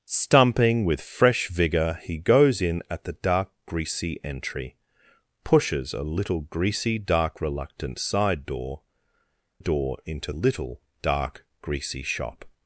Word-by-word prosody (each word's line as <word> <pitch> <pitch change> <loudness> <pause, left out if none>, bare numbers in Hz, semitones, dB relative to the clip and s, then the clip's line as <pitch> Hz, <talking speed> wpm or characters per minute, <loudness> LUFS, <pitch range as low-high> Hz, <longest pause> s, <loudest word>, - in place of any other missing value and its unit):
Stumping 120 -4 +5
with 80 -6 +1
fresh 125 - +3
vigour, 85 -2 0
he 85 - -7
goes 130 - +6
in 85 -1 -1
at - - -7
the - - -7
dark 95 +1 0 0.2
greasy 85 +1 -4
entry, 65 -2 -7 0.7
pushes 65 - +2
a - - -5
little 85 +3 -3
greasy 100 +9 -1
dark 85 -5 0
reluctant 70 -4 -6
side 100 -8 0
door, 65 +2 -7 0.8
door 65 -4 -2
into 80 -2 -7
little 125 - -2 0.2
dark 70 -2 -2 0.2
greasy 70 -2 -5
shop. - - -5
85 Hz, 125 wpm, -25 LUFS, 70-100 Hz, 0.8 s, goes